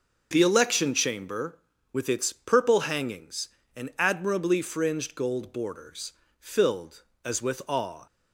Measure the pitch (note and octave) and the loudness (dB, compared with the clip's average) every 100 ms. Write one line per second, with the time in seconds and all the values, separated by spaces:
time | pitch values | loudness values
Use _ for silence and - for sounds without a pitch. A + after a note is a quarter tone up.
0 | _ _ _ D#3 F3 G#3+ A#3+ - D#3 B2 | _ _ _ 4 6 6 4 2 0 0
1 | C#3 G#2+ F#2+ G#2 D#3 - _ _ _ C3 | -2 -4 -8 -6 -8 -10 _ _ _ -6
2 | C3+ A#2+ - - - A#3+ A#3+ A3 D3 D3+ | -2 -2 -2 -6 2 4 6 4 2 -2
3 | C3 F#2 D#2 - - _ _ B2 C3 - | -2 -6 -10 -12 -12 _ _ -12 -10 0
4 | F3+ F3+ F#3+ G3 F3 F3+ D#3 D#3+ D#3+ D#3 | 0 0 -2 -2 2 0 0 -2 0 -2
5 | C#3 - B2 B2+ - A#2+ A2 E2+ D2+ - | -6 -4 -2 -2 -6 -6 -6 -8 -16 -14
6 | - _ _ _ - - D#3+ F#2+ E2 - | -14 _ _ _ -2 4 4 2 -8 -20
7 | _ _ B2 A2+ A#2+ C3 - C#3 G2 D#2+ | _ _ -6 -4 -4 -4 -4 -4 -4 -10
8 | - _ _ | -20 _ _